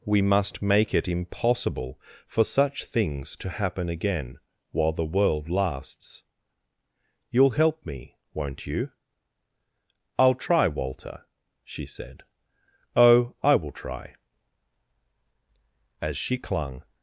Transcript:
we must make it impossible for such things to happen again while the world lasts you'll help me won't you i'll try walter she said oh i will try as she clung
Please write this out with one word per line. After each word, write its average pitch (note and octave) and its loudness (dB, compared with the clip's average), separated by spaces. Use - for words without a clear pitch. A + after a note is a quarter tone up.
we G#2 2
must G2+ 2
make G2+ 2
it E2+ 2
impossible F2 -2
for - 0
such - 0
things D2 -2
to - -6
happen F#2 -2
again E2 -4
while D#2+ 2
the E2 -2
world D#2+ 0
lasts E2 -4
you'll B2+ 4
help - 0
me C#2 -10
won't C#2+ -4
you E2 -2
i'll C3 4
try C#3+ 2
walter C2+ -6
she - -8
said C2 -12
oh A#2+ 6
i C#3+ 4
will D#2 -4
try B1+ -10
as D#2 -4
she - -4
clung C#2 -6